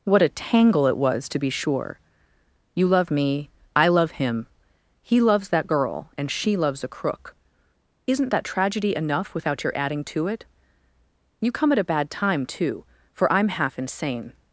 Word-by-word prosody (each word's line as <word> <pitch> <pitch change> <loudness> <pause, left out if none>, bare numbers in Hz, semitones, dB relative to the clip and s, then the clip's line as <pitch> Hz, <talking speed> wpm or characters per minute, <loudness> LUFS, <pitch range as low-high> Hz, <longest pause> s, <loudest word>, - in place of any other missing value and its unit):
What 200 0 +5
a - - +6
tangle 230 - +4
it - - +2
was, 130 -2 0
to 145 - -3
be 140 -1 -1
sure. 135 0 -3 0.7
You 185 +1 +3
love 180 -2 +3
me, 145 0 0 0.3
I 150 +3 +7
love 170 -2 +4
him, 115 -4 -3 0.6
he 240 0 +3
loves 210 -4 +3
that 165 -2 +1
girl, 145 -4 -2
and 140 -1 -4
she 210 +6 0
loves 145 -5 -1
a - - -5
crook. - - -6 0.7
Isn't 265 0 +1
that - - +1
tragedy 200 +2 0
enough 155 +5 -2
without 155 -3 -3
your - - -2
adding 145 +1 -2
to 160 +2 -3
it? 220 +3 -5 1.0
You 235 +2 0
come 295 +3 +2
at - - +4
a 195 - +2
bad 150 -3 -1
time, 190 -10 -1
too, - - -4 0.3
for - - +1
I'm 200 +3 +4
half 135 -10 -2
insane. 130 -1 -6
160 Hz, 180 wpm, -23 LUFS, 140-200 Hz, 1.0 s, I